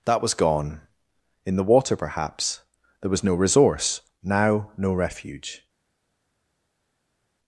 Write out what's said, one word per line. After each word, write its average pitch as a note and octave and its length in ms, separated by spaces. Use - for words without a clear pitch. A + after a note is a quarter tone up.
That A#2 180
was A#2 100
gone... D2+ 480
in F#2+ 120
the F#2+ 120
water, B2 260
perhaps... - 680
There G2 100
was F#2 120
no G2 100
resource, F#2 680
now, G#2 540
no F#2+ 160
refuge... D2+ 680